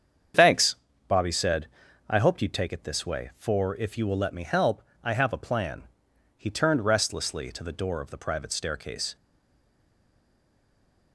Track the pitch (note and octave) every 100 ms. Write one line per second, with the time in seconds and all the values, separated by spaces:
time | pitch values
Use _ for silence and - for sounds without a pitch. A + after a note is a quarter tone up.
0 | _ _ _ - E3+ F#2+ - - _ _
1 | _ F#2+ F2 E2+ F#2 D#2+ D#2 _ - _
2 | - G#2+ C#3+ F3+ G2+ - F2 F2 - -
3 | - D2 B1 - - G2+ F#2+ G2 A2 A2+
4 | G#2+ G2 G2 F2 F2 F3+ D3+ G#2+ _ _
5 | A#2+ A2 C3+ - - A#2+ E2+ - - _
6 | _ _ _ _ G#2+ - D#3+ D3 G#2 G#2+
7 | - D#2 - E2 B1+ - E2+ D#2+ F#2 E2
8 | C#2 C2+ - D#2 C#2 - E2 C#2+ D#2 A1+
9 | - - _ _ _ _ _ _ _ _
10 | _ _ _ _ _ _ _ _ _ _
11 | _